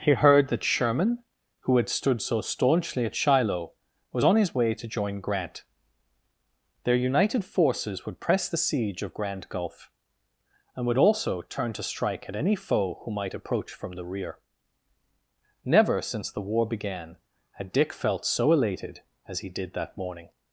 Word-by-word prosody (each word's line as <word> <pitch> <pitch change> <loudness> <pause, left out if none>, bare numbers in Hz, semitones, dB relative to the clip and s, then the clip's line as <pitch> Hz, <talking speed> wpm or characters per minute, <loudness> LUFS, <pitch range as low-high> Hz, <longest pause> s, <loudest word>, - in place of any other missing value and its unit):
He 150 - +5
heard 145 0 +7
that - - -2
Sherman, 170 - +2 0.4
who 130 -1 +3
had 120 - +2
stood 125 -6 +1
so 115 -2 0
staunchly 135 -1 +1
at 110 - -5
Shiloh, 110 - +2 0.4
was - - +1
on 210 - +6
his 210 -5 +2
way 115 -3 +2
to 115 - -9
join 100 -3 -3
Grant. 95 -3 -4 1.2
Their 125 - +4
united 180 - +2
forces 130 - 0
would - - -9
press 195 - +2
the 170 - -3
siege 110 - 0
of 95 -5 -6
Grand 100 -2 -6
Gulf 90 -2 -7 0.9
and 125 -1 -3
would 120 0 +1
also 210 - +4
turn 115 +5 -4
to - - -7
strike - - -3
at 100 - -6
any 190 - +2
foe 100 - -1
who 115 - -7
might 100 -2 -4
approach - - -4
from 90 -1 -10
the 90 - -8
rear. 95 +1 -6 1.3
Never - - +5
since - - -5
the 100 -1 -7
war 115 +2 +2
began 95 -7 -6 0.4
had - - -10
Dick - - +3
felt - - -2
so - - +4
elated - - -1 0.3
as 90 -2 -5
he 95 - -8
did 95 0 -7
that - - -6
morning. 90 -3 -8
115 Hz, 170 wpm, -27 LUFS, 95-140 Hz, 1.3 s, heard